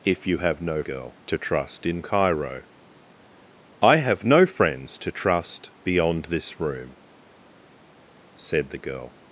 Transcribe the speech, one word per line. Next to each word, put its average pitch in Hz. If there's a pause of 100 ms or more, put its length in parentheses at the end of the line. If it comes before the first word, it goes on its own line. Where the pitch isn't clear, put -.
"If 95
you 87
have 82
no 80
girl 65
to 82
trust -
in 85
Cairo" 78 (1160)
"I 123
have 127
no 151
friends 67
to -
trust - (120)
beyond 85
this 80
room," 65 (1400)
said 71
the 67
girl. 64 (120)